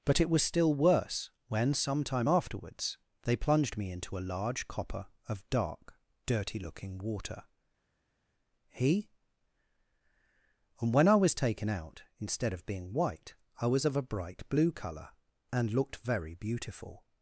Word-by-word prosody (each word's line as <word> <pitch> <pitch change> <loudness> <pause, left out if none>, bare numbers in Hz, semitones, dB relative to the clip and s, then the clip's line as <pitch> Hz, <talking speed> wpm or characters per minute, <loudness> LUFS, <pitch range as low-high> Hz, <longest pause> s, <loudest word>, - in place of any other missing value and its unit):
But 140 +3 +5
it 170 -1 +4
was 160 -2 +5
still 165 -3 +4
worse, 160 +4 +3 0.2
when, 115 +6 +2
some 140 +1 +1
time 130 -4 0
afterwards, - - 0 0.3
they 120 - +2
plunged 150 -4 +2
me 95 -3 -4
into 90 +1 -7
a - - -4
large 95 +7 -3
copper - - -7 0.2
of 100 -3 -7
dark - - -2 0.3
dirty 110 -2 -1
looking 95 +2 -10
water; 105 -1 -6 1.2
he 160 +12 +1 1.7
and 115 0 0
when 150 +7 +8
I 215 - +10
was 185 -5 +6
taken 110 -5 -1
out, 85 -8 -6
instead - - -2
of 90 - -10
being 95 -3 -7
white, - - -2 0.2
I 120 - 0
was 135 +3 +3
of 150 -2 +2
a 140 - +2
bright 95 -8 -8
blue 155 +4 +4
colour, 80 - -10 0.4
and 120 -4 0
looked 135 +3 0
very 100 -10 -3
beautiful. 110 +6 -7
120 Hz, 150 wpm, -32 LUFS, 95-140 Hz, 1.7 s, I